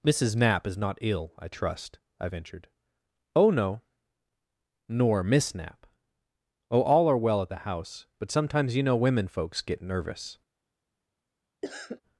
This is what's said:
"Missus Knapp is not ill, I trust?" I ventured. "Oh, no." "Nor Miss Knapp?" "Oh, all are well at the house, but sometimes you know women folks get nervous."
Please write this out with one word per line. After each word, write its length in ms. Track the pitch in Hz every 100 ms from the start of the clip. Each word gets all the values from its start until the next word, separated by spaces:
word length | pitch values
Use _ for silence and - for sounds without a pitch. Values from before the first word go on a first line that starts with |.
"Missus 320 | 147 147 123
Knapp 300 | 113 120 92
is 140 | 101 95
not 180 | 101 -
ill, 320 | 110 95 82 -
I 100 | 85
trust?" 520 | - 85 92 - - _ _
I 80 |
ventured. 440 | 92 90 85 87 _ _ _ _ _ _ _
"Oh, 160 | 156 214
no." 300 | 151 98 104 _ _ _ _ _ _ _ _ _ _ -
"Nor 380 | 117 123 104
Miss 280 | 92 139 -
Knapp?" 340 | - 80 - _ _ _ _ _ _ _ _ _
"Oh, 120 | 120
all 280 | 127 147 165
are 60 | 127
well 260 | 113 104
at 80 | 95
the 160 | 92
house, 400 | 107 87 - - - _
but 120 | 104
sometimes 460 | 151 151 147 135 127
you 60 |
know 120 | 135
women 320 | 120 127 123 95
folks 360 | - 82 -
get 180 | - 87
nervous." 560 | 90 92 87 - - - _ _ _ _ _ _ _ _ _ _ _ _ - - - - _